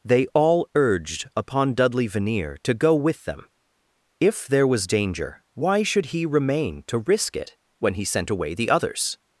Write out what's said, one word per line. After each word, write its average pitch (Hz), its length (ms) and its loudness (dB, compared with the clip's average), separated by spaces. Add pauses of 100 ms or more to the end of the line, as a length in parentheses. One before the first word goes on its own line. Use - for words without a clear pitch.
They 123 300 4
all 160 400 2
urged 90 640 0
upon 131 380 -2
Dudley 123 320 2
Veneer 98 560 -4
to 131 100 0
go 156 220 2
with 151 300 -2
them: 71 220 -6 (720)
if - 280 0
there 139 180 4
was 117 220 2
danger, 90 680 -2
why 190 300 0
should 196 240 0
he 165 180 -4
remain 139 640 0
to 117 160 -2
risk 196 320 0
it, - 200 -8 (220)
when 101 160 0
he 98 120 -4
sent 92 260 -2
away 85 240 -2
the 113 160 -2
others? - 480 -2 (220)